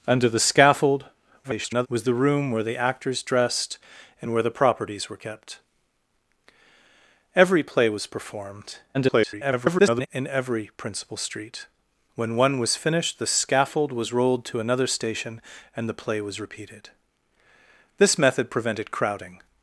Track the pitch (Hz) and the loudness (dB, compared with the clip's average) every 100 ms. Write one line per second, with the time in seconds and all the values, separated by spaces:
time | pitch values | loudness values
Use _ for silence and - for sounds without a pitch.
0 | - 127 120 110 - - 143 139 147 139 | 2 2 4 2 2 8 8 6 2 0
1 | - _ _ _ 135 110 - 120 123 120 | -4 _ _ _ -8 -8 -2 -4 -2 -2
2 | 113 120 139 143 139 110 110 123 123 131 | 0 2 2 2 0 -2 -4 -2 -2 -2
3 | 135 123 - 127 120 - - - - - | -6 -6 0 0 2 -2 -8 -12 -20 -20
4 | - _ 117 113 113 - 131 117 104 101 | -20 _ -4 0 -2 2 2 2 -6 -8
5 | - 101 110 107 - - _ _ _ _ | -12 -12 -14 -14 -18 -20 _ _ _ _
6 | _ _ _ _ _ _ _ _ _ _ | _ _ _ _ _ _ _ _ _ _
7 | _ _ _ 180 180 180 - - 113 104 | _ _ _ 4 6 4 2 2 2 2
8 | - 107 - 107 98 101 - - _ 139 | -8 -12 -10 -12 -12 -14 -18 -20 _ 0
9 | 131 120 107 104 139 123 143 180 196 120 | 2 2 2 -2 -2 0 0 4 4 4
10 | 135 135 143 135 127 113 104 - 113 - | -2 -6 -2 -4 -2 -4 -4 -10 -8 -8
11 | - 107 - 110 107 - - _ _ _ | -10 -10 -10 -10 -12 -16 -18 _ _ _
12 | _ - 113 117 135 135 117 - 156 165 | _ -6 -2 4 2 4 -2 -2 -2 -2
13 | - - 110 - - - 139 156 147 120 | -4 -6 -4 -2 2 2 2 0 -2 -4
14 | 110 120 127 127 120 120 113 127 127 - | -2 2 2 0 -4 -6 -2 0 0 -2
15 | 113 107 120 113 - - - - 113 104 | -4 -6 -10 -14 -20 -20 -14 -8 -8 -6
16 | - 107 104 98 104 - 101 104 - _ | -6 -4 -6 -8 -12 -14 -18 -20 -20 _
17 | _ _ _ _ _ _ _ _ _ _ | _ _ _ _ _ _ _ _ _ _
18 | 196 - 135 - 120 123 113 107 104 - | 2 6 4 2 -2 -2 -2 -4 -6 -4
19 | 110 101 92 90 _ _ | -4 -4 -12 -20 _ _